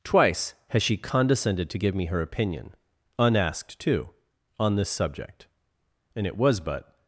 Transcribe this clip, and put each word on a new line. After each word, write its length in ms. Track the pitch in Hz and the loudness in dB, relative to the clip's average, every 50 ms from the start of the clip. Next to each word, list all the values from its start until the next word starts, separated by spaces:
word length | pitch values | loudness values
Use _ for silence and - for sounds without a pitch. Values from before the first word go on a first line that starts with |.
| _ | _
Twice 520 | - - 190 147 95 85 - - - - _ _ _ | 4 4 6 6 6 2 0 -6 -10 -12 _ _ _
has 140 | - 113 - | 0 0 2
she 140 | - 110 | 2 -2
condescended 720 | - - - - 131 131 131 139 - - 117 95 90 87 80 | -2 -4 -2 0 2 4 4 2 2 2 0 0 0 -2 -4
to 80 | - | -4
give 200 | 92 98 101 92 | 0 0 0 0
me 120 | 95 90 | 0 -2
her 140 | 82 92 85 | -2 -2 -2
opinion 540 | 80 - - - 110 98 82 65 - - - _ _ _ _ _ _ _ _ | -2 -2 -2 -2 -2 -2 -2 -6 -10 -14 -20 _ _ _ _ _ _ _ _
(unasked 640 | - 120 120 113 104 92 80 76 - - - - _ | 2 2 4 4 4 2 0 -2 -6 -12 -14 -18 _
too!) 300 | - 165 131 80 64 - _ _ _ _ _ _ _ _ _ | -2 0 0 0 -2 -8 _ _ _ _ _ _ _ _ _
on 200 | - 110 107 101 | -2 0 2 2
this 120 | 101 98 - | 0 0 -2
subject; 580 | - - 92 76 73 - - - - _ - _ _ _ _ _ _ _ _ _ _ _ _ _ _ | -2 -4 -4 -4 -4 -10 -14 -14 -16 _ -20 _ _ _ _ _ _ _ _ _ _ _ _ _ _
and 100 | 113 101 | -6 -6
it 120 | 90 - | -4 -2
was 240 | 101 123 143 123 95 | 2 2 2 2 2
but 340 | 78 80 71 67 - _ _ _ _ | -2 -6 -8 -8 -10 _ _ _ _